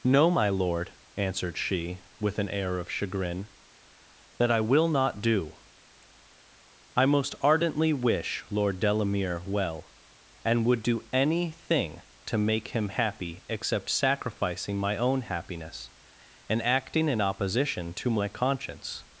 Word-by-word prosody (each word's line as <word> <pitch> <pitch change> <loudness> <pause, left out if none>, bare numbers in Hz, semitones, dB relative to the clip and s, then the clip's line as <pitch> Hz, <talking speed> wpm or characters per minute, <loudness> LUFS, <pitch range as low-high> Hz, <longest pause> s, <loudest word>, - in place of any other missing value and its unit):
'No, 140 +6 +6
my 110 -12 +3
Lord,' 90 -3 -1 0.2
answered 95 -3 -2
she, 90 -1 -2 0.2
with 105 -1 -1
an 100 -1 -1
air 95 -2 -2
of 90 - -8
chagrin, 95 -1 -3 0.9
'that 120 0 +3
I 115 - +4
will 135 +9 +4
not 135 -8 +1
do! 105 -9 0 1.4
I 125 - +6
most 140 -1 +2
ardently 155 +1 +4
wish 125 -4 0
Lord 100 -2 0
Delamere 100 -4 +1
well, 95 -5 -3 0.5
and 115 0 +2
would 120 -1 +3
do 115 0 0
any 160 +6 +2
thing 155 - -1 0.2
to 110 - -1
make 110 +1 +1
him 110 -3 -1
happy 100 -6 -3
except - - -2
sacrificing 90 +3 0
my 100 +1 0
own 130 +4 +2
happiness, 85 - -7 0.6
and 110 +2 +1
acting 130 +6 +2
in 120 -8 +1
opposition 95 -1 0
to 115 +6 -2
my 105 -3 +1
conscience.' 130 +5 -3
105 Hz, 135 wpm, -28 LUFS, 95-125 Hz, 1.4 s, No